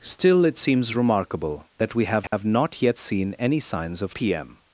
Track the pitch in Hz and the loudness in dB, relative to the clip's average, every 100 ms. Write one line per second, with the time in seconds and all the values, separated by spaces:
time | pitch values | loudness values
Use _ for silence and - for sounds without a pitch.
0 | - - 185 180 170 - - 127 113 113 | -6 2 4 6 4 2 2 2 0 0
1 | 120 104 95 85 78 73 - - 110 117 | 2 2 0 -6 -6 -6 -12 -4 -2 0
2 | 98 107 98 104 107 110 156 - 123 117 | 0 0 -2 -4 0 0 0 0 0 0
3 | - 101 95 - 120 151 - 87 82 85 | -2 -2 -2 -2 -2 -2 -2 -6 -6 -6
4 | 98 - 110 85 64 60 _ | -8 -4 -2 -2 -6 -18 _